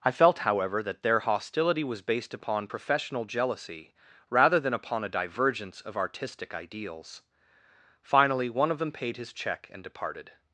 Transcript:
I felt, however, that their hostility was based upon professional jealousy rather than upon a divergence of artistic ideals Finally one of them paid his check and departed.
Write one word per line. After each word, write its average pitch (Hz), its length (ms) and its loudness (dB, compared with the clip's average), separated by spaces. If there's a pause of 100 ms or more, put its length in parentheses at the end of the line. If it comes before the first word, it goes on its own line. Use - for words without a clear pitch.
I 127 80 4
felt, 165 280 8
however, 101 440 2
that 101 200 -6
their 113 160 4
hostility 156 640 0
was 117 180 -6
based 117 320 -2
upon 104 340 -4
professional 127 600 -4
jealousy 104 680 -4 (360)
rather 147 300 6
than 135 140 0
upon 113 300 -4
a 98 60 -6
divergence 95 720 -2
of 107 160 -8
artistic - 560 -6
ideals 85 720 -12 (760)
Finally 135 480 4
one 135 220 2
of 151 80 -2
them 156 120 -2
paid 120 260 -6
his 117 160 -12
check - 380 -8
and 95 120 -16
departed. 78 480 -10 (220)